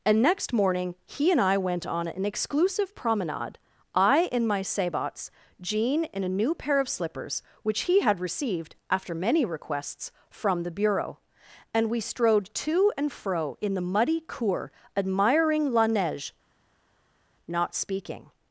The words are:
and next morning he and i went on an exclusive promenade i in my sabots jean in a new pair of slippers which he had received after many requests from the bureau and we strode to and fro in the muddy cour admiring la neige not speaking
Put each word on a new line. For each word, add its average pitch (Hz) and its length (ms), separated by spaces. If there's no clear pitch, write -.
and 214 160
next 339 300
morning 180 440
he 311 260
and 320 80
i 196 180
went 180 280
on 170 220
an 190 180
exclusive 349 720
promenade 165 600
i 240 380
in 233 160
my 202 140
sabots 160 680
jean 233 460
in - 180
a 185 60
new 214 260
pair 277 240
of 269 100
slippers 139 540
which 214 200
he 370 200
had 202 220
received 180 540
after 185 240
many 233 300
requests - 680
from 175 340
the 175 80
bureau 190 480
and 226 160
we 233 100
strode 214 540
to 370 420
and 294 160
fro 165 480
in 196 140
the 185 80
muddy 240 440
cour 170 460
admiring 262 760
la 226 120
neige 175 460
not 170 280
speaking 165 560